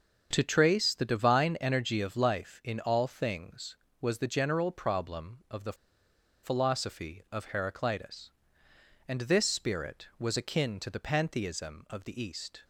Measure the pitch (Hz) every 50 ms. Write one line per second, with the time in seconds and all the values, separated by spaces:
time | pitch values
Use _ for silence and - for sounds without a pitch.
0 | _ _ _ _ _ _ - - 135 - - 165 156 160 185 214 - - - -
1 | 131 117 120 107 117 120 120 131 151 170 165 - 131 131 131 131 120 - 117 107
2 | 98 95 - 120 123 123 107 87 - - - - - 123 113 110 - 117 117 117
3 | 123 127 - - 147 117 98 82 85 101 - - - - - _ _ _ _ _
4 | - 120 117 - 135 123 - 139 135 147 156 165 170 180 180 - - 120 101 92
5 | 87 90 85 82 80 90 117 127 - _ - 104 101 107 - _ _ _ _ _
6 | _ _ _ _ _ _ _ _ _ - 131 127 131 131 131 - - 107 - -
7 | 87 78 82 95 - _ - 107 - - - 104 95 95 - - - 120 107 95
8 | - - - - - - _ _ _ _ _ _ _ _ - - - - - _
9 | _ - 131 123 120 123 170 208 208 - - - _ 120 98 85 73 - - _
10 | - - _ _ 117 113 107 123 120 - - 165 143 123 104 95 - 110 - 107
11 | - - 147 156 160 156 - 127 101 90 82 - - 78 76 80 - - 110 101
12 | - - - 120 120 92 80 - - - - - -